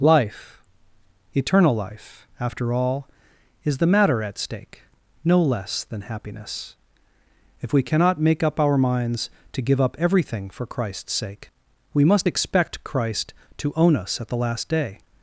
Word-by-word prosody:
Life, 150 -9 +3 0.8
eternal 160 0 +5
life, 105 0 -9
after 120 0 -3
all, 130 +2 -1 0.6
is 145 -3 0
the 170 - +2
matter 185 - +4
at 105 -2 -7
stake, - - -8 0.4
no 175 +2 +5
less 115 - -1
than 110 -3 -8
happiness. 105 0 -9 0.9
If - - -7
we 140 -2 +4
cannot 165 +7 +3
make 160 0 +3
up 155 0 0
our 145 -2 +4
minds 120 -3 0 0.2
to 135 - -3
give 135 +2 +2
up 130 -2 +2
everything 165 - +1
for 125 - -8
Christ's 115 -4 -6
sake, 100 -3 -5 0.4
we 145 - +5
must 185 +3 +5
expect 180 0 +1
Christ 115 -6 -2 0.2
to 145 - -3
own 165 -1 +5
us 100 +2 -4
at 115 - -8
the 120 - -3
last 120 -1 -2
day. 160 -11 -2
130 Hz, 155 wpm, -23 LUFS, 115-160 Hz, 0.9 s, eternal